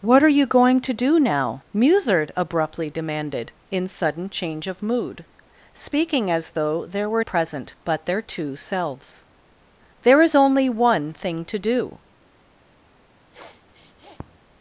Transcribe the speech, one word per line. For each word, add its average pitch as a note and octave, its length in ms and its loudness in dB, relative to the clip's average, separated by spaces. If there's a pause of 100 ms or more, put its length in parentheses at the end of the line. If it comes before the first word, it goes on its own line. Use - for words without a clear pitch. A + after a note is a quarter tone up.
"What B3+ 200 6
are D#4 60 6
you C#4+ 180 4
going B3 340 4
to B3+ 140 -4
do C#4 240 2
now?" C#3 420 0 (120)
Musard A3+ 640 2
abruptly D#3+ 540 -2
demanded, D3+ 600 -6 (180)
in F#3 180 -4
sudden E3+ 440 -4
change D#3 340 -8
of F#3 160 -10
mood, G#3 440 -4 (500)
speaking C#4+ 560 -2
as E3 220 -2
though D#3 340 -2
there G3+ 200 -6
were A3+ 160 -2
present E3 540 -4 (100)
but D#3+ 220 -4
their F#3+ 140 -2
two D3 360 -8
selves. D#3+ 680 -8 (800)
"There C4+ 180 8
is D#4+ 140 4
only C4+ 340 4
one G#3+ 440 2
thing E3 320 -6
to G#3+ 140 -6
do." G#3+ 420 -2 (2500)